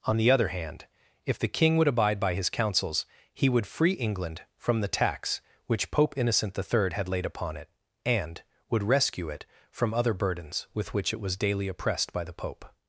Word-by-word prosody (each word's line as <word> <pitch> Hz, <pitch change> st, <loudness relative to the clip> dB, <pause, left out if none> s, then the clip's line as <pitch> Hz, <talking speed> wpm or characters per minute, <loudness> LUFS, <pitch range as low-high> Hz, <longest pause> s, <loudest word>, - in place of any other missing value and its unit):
On 110 Hz, -, +2 dB
the 115 Hz, +3 st, +6 dB
other 115 Hz, -7 st, +5 dB
hand, 85 Hz, -4 st, -7 dB, 0.4 s
if -, -, -1 dB
the -, -, 0 dB
King 160 Hz, 0 st, +4 dB
would 160 Hz, -1 st, +5 dB
abide 105 Hz, -6 st, +3 dB
by 100 Hz, -3 st, +1 dB
his 90 Hz, +1 st, +1 dB
counsels, 95 Hz, -8 st, +1 dB, 0.3 s
he 135 Hz, -, +3 dB
would 120 Hz, -5 st, +2 dB
free 170 Hz, -, +2 dB
England 95 Hz, -, -4 dB, 0.2 s
from 115 Hz, -2 st, 0 dB
the 100 Hz, -, 0 dB
tax -, -, 0 dB, 0.3 s
which -, -, 0 dB
Pope 150 Hz, -1 st, +3 dB
Innocent 110 Hz, -5 st, +2 dB
the -, -, -2 dB
Third 100 Hz, -7 st, +1 dB
had 100 Hz, 0 st, -2 dB
laid 90 Hz, 0 st, -2 dB
upon 80 Hz, -4 st, -5 dB
it -, -, -13 dB, 0.4 s
and. 95 Hz, -10 st, 0 dB, 0.3 s
would 110 Hz, -3 st, +2 dB
rescue 110 Hz, -, +2 dB
it 75 Hz, -, -9 dB, 0.2 s
from 115 Hz, -3 st, -1 dB
other 120 Hz, -1 st, +2 dB
burdens 90 Hz, -5 st, -3 dB
with -, -, -4 dB
which -, -, 0 dB
it -, -, -5 dB
was 95 Hz, -2 st, -2 dB
daily 100 Hz, 0 st, 0 dB
oppressed 95 Hz, -, -1 dB
by 90 Hz, -, -3 dB
the 90 Hz, -, -11 dB
Pope. -, -, -10 dB
100 Hz, 205 wpm, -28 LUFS, 90-120 Hz, 0.4 s, the